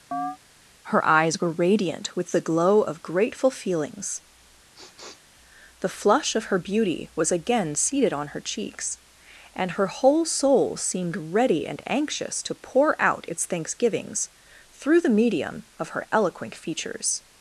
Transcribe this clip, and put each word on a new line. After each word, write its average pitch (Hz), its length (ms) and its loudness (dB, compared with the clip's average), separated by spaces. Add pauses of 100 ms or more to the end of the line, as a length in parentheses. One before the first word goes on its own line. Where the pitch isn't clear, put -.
(840)
Her - 220 2
eyes 160 340 4
were 170 120 0
radiant 180 640 0
with 175 160 -4
the 170 100 2
glow 175 400 4
of - 220 -6
grateful 240 480 0
feelings; - 680 -6 (1600)
the 190 100 -4
flush - 460 2
of 220 100 0
her 190 140 0
beauty 190 560 -2
was 170 160 0
again 180 420 0
seated 226 400 -2
on 147 160 -6
her - 120 -10
cheeks, - 580 -8 (560)
and 185 160 -2
her 190 160 0
whole 294 380 4
soul 214 520 2
seemed 170 560 -4
ready 214 340 2
and - 200 -10
anxious - 560 -4
to - 120 -6
pour - 460 2
out - 260 2
its - 180 -4
thanksgivings - 840 -4 (420)
through 330 300 4
the 339 80 2
medium 208 560 2 (140)
of - 100 -6
her - 220 -6
eloquent 214 420 0
features. - 680 -6 (180)